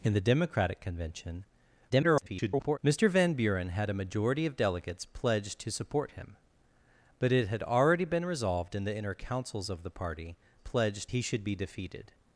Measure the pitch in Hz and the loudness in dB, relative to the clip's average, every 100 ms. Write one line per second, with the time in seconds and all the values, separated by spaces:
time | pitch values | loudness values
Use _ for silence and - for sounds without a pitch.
0 | 113 101 98 139 175 - 90 90 - 85 | 2 2 4 4 2 2 0 -2 -8 -6
1 | 82 - - 85 - _ _ _ _ 131 | -8 -8 -10 -12 -14 _ _ _ _ 4
2 | 165 151 - 95 120 135 147 151 143 147 | 6 4 2 -4 0 0 -2 0 2 4
3 | 220 185 175 139 107 95 90 90 104 98 | 4 6 4 2 2 2 -2 -2 -2 -2
4 | 95 107 110 139 160 131 107 87 87 85 | -2 0 0 0 -2 0 0 0 -6 -12
5 | - - 123 107 101 - - - 110 147 | -14 -4 0 0 -2 -8 -8 -8 -2 -4
6 | - - - 101 _ _ _ _ _ _ | -4 -12 -16 -18 _ _ _ _ _ _
7 | _ _ 127 127 104 110 - 120 147 170 | _ _ 2 4 2 -2 0 4 4 4
8 | 175 170 175 160 104 87 87 101 101 107 | 0 -2 -2 -2 0 0 -2 -4 -2 -2
9 | 104 95 - 127 127 107 92 87 87 - | -4 -6 -6 -6 -4 -8 -6 -8 -8 -6
10 | 87 78 82 82 _ _ - 127 110 101 | -6 -6 -10 -14 _ _ -2 2 2 0
11 | - 123 113 113 101 95 95 - 90 - | -4 -4 -2 -2 -2 -4 -4 -6 -10 -12
12 | 101 _ _ | -18 _ _